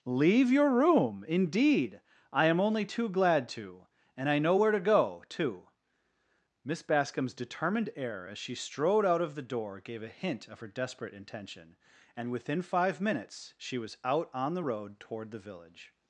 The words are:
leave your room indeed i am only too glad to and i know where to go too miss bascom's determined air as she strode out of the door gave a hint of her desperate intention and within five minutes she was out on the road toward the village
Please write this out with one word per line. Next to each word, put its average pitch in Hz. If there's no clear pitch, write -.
leave 180
your 285
room 233
indeed 175
i 147
am 165
only 214
too 233
glad 175
to 92
and 135
i 147
know 165
where 214
to 208
go 160
too 110
miss 143
bascom's 139
determined 185
air 110
as 101
she -
strode 190
out 170
of 156
the 151
door 110
gave 117
a 110
hint 143
of 110
her 113
desperate 110
intention 95
and 120
within 143
five 180
minutes -
she -
was 110
out 143
on 135
the 180
road 104
toward 110
the 110
village 87